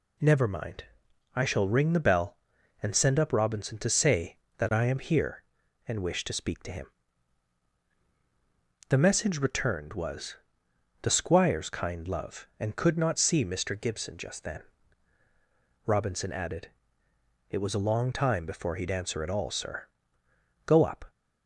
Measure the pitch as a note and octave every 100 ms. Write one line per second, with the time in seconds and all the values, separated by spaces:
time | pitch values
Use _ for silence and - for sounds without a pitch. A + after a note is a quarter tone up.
0 | _ _ D3 D3 A#2 F2+ E2+ - - _
1 | _ _ _ - B2+ A#2+ F#2+ A#2+ D#3 E3+
2 | B2+ F2+ F2 _ _ _ _ _ A2 -
3 | C#3 C3+ D3+ A2+ A2 G#2+ - A2 A#2 -
4 | D#3 F#2+ F2 - _ _ G#2+ A2 A#2+ C3+
5 | - D#3 C2+ - _ _ _ _ - A2
6 | F2+ - - - - E2+ - D#2+ C#2 _
7 | _ _ _ _ _ _ _ _ _ _
8 | _ _ _ _ _ _ _ _ - C3+
9 | F3 G3 G#3 D#3 C3+ - B2+ E2 D2+ -
10 | D#2+ C#2+ - - _ _ _ _ _ _
11 | A2+ - - F3 F3+ D#2+ - - F2 E2+
12 | E2+ E2+ - - - _ G#2+ - E3+ E3
13 | D#3+ - - D#3+ F#2 F2+ - G2+ A#2 A2
14 | - E2 - - - D2+ - _ _ _
15 | _ _ _ _ _ _ _ _ - G#2
16 | G2 F2+ G2 F2 E2+ E2 - _ _ _
17 | _ _ _ _ _ G2 G2 G2+ G#2 A2+
18 | B2+ - C3+ G2 E2 - F2 D#2+ F2+ F#2
19 | F2 D#2 D#2 G2+ D2+ - - - - _
20 | _ _ _ _ _ _ - D#3+ A#2 -
21 | - _ _ _